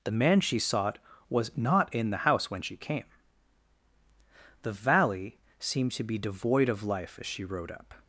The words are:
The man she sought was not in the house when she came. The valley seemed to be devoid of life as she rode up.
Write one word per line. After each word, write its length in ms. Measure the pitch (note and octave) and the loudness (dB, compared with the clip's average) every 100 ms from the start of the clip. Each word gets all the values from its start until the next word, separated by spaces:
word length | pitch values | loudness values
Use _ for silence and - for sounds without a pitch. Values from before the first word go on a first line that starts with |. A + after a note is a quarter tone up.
The 80 | - | -2
man 300 | A2 C#3 G3 | 2 4 4
she 180 | - A#2 | 4 0
sought 400 | - A2 G2+ - _ - _ | 0 0 -2 -4 _ -20 _
was 220 | B2 A2 | -2 -2
not 380 | - A#2+ F#3+ E3+ | -2 2 2 2
in 160 | A#2 A2+ | -2 -2
the 80 | F#2+ | 2
house 320 | D3+ B2 - | 2 2 0
when 120 | F#2 | -6
she 140 | - | -8
came. 300 | F#2+ - D3 - _ _ _ _ _ _ _ _ _ _ _ _ - - _ | -12 -6 -6 -8 _ _ _ _ _ _ _ _ _ _ _ _ -20 -20 _
The 80 | A#2 | -8
valley 680 | G2+ A#2 F3 C#3+ F#2+ G2+ _ _ _ | -2 4 6 4 0 -8 _ _ _
seemed 340 | - C#3 B2+ | -6 -2 -2
to 120 | - | -2
be 140 | A2+ G#2+ | -4 -4
devoid 500 | G#2 F#2+ A#2 C3+ B2+ | -4 -4 0 4 2
of 160 | G#2 | 0
life 340 | G#2 G2 E2+ - | -2 -4 -6 -12
as 60 | - | -12
she 180 | - | -10
rode 280 | F#2+ F#2 E2+ | -8 -8 -8
up. 220 | F2 - - | -12 -18 -20